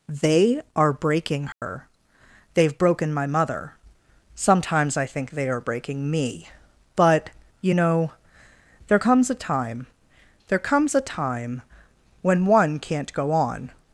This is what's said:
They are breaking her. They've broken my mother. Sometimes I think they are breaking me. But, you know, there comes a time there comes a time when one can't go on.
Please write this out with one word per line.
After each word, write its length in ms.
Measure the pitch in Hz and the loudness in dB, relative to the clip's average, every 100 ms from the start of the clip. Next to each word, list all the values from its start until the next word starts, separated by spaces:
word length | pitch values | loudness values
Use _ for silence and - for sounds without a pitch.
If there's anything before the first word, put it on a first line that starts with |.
| - | -12
They 520 | 147 156 160 214 277 - | -2 2 4 4 2 -4
are 180 | - 151 | 0 0
breaking 540 | 139 151 156 - 143 143 | 2 0 -2 -2 -6 -6
her. 400 | - - 135 - _ _ _ _ - _ | -10 -12 -12 -16 _ _ _ _ -20 _
They've 240 | - 160 143 | 0 0 2
broken 360 | 180 170 156 | 0 2 -2
my 140 | 147 139 | -2 -2
mother. 460 | 151 151 101 - _ - _ _ _ _ | -2 -2 -4 -12 _ -20 _ _ _ _
Sometimes 640 | - - 185 - 160 147 147 | -4 2 2 2 0 0 -2
I 80 | |
think 260 | 135 147 131 | -4 -6 -8
they 160 | 151 131 | -4 -4
are 140 | 123 | -2
breaking 480 | 123 120 - 139 143 | -4 -6 -6 -6 -2
me. 400 | 160 127 95 - - _ _ _ | -2 -2 -6 -18 -20 _ _ _
But, 340 | - 170 156 - - - _ | 4 4 4 0 -20 -20 _
you 140 | 185 | -2
know, 400 | 175 170 165 160 - _ _ - _ _ _ - | 2 2 0 -2 -8 _ _ -20 _ _ _ 0
there 100 | 208 | 2
comes 340 | 220 254 247 | 4 4 2
a 40 | |
time 520 | 247 - 139 117 120 123 _ _ _ _ _ _ | -4 -4 -4 -4 -10 -14 _ _ _ _ _ _
there 100 | 190 | -4
comes 360 | - 285 302 | 0 0 2
a 60 | 277 | 0
time 600 | 269 - 139 120 120 123 - - _ _ _ _ | -2 -6 -6 -6 -8 -10 -14 -20 _ _ _ _
when 240 | 185 180 | 0 2
one 340 | 190 220 165 151 | 4 4 4 -2
can't 320 | - 151 131 | -6 -6 -6
go 160 | - 143 | -4 -2
on. 400 | 160 123 120 127 - _ | 0 0 -4 -14 -18 _